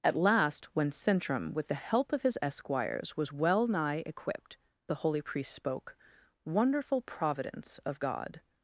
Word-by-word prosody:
At - - +5
last, 180 -4 +5
when 150 -2 +3
Sintram, 145 - +1
with 155 -1 -2
the 145 - 0
help 230 - +1
of 290 -2 0
his 260 -2 +3
esquires, 140 0 -2
was 150 -2 -1
well 175 +10 +4
nigh 155 -8 +1
equipped, 155 - -7 0.3
the - - -3
holy 155 -1 +2
priest 140 -2 -5
spoke: - - -5 0.5
"Wonderful 255 - +2
providence 150 - -3
of - - -4
God! - - -4
155 Hz, 155 wpm, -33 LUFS, 145-225 Hz, 0.5 s, At